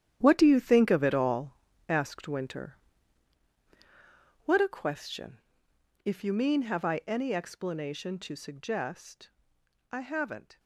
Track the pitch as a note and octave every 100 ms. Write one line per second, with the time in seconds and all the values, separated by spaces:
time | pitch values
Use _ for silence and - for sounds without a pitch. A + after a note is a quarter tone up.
0 | _ _ B3+ F4 D4+ C4 - A#3 A3 E3+
1 | C#3 C3+ B2+ A#2+ C#3 _ _ _ - D#3+
2 | C#3 - - C#3+ C3 C3+ C3 - _ _
3 | _ _ _ _ _ _ _ _ - -
4 | - _ _ _ - F#4+ G4 - D3+ D3
5 | - - - B2+ _ _ _ _ _ _
6 | - F#3+ G3+ G3+ C4+ D4 A3+ F3 F3 D#3+
7 | - A3+ C4+ F3+ E3+ - F#3 D#3+ C#3+ D3
8 | F3+ F#3 - D3 - C#3 - G#3+ C3 D#3+
9 | - - - _ _ _ _ _ _ B3
10 | B3+ D#4 C4+ - _ -